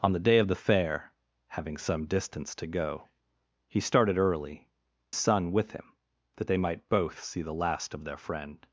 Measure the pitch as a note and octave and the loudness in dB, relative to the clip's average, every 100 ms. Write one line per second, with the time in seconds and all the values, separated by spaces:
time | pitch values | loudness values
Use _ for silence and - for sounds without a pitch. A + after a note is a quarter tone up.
0 | F#2+ F2+ G#2 A2+ G2 F#2 - G2 E2 D2 | 2 2 4 4 4 0 4 2 2 -4
1 | - _ _ _ _ - D#2+ D2+ - E2 | -8 _ _ _ _ -8 -8 -6 -4 -2
2 | D#2 F#2+ - E2 C#2 - D#2+ F2+ D#2 D2 | 0 -2 -2 -10 -10 -10 -6 -4 -4 -6
3 | - _ _ _ _ _ _ G#2+ - C3 | -12 _ _ _ _ _ _ -2 4 4
4 | G#2+ F#2 F#2+ E2 D2 D2 _ _ _ _ | 4 4 2 2 -4 -12 _ _ _ _
5 | _ - - G#2 F2 G2+ G#2+ D#2 - _ | _ -2 2 2 4 0 -2 -8 -14 _
6 | _ _ _ - G#2+ F#2+ F2+ E2 _ G#2 | _ _ _ -8 0 0 0 -4 _ 0
7 | E2 - - F2+ D#2+ D#2+ E2+ D2+ - D2+ | 0 -4 -10 -8 -6 -2 -2 -2 -6 -10
8 | D2+ C#2 - D#2+ D2 D2+ - | -10 -10 -8 -8 -8 -16 -20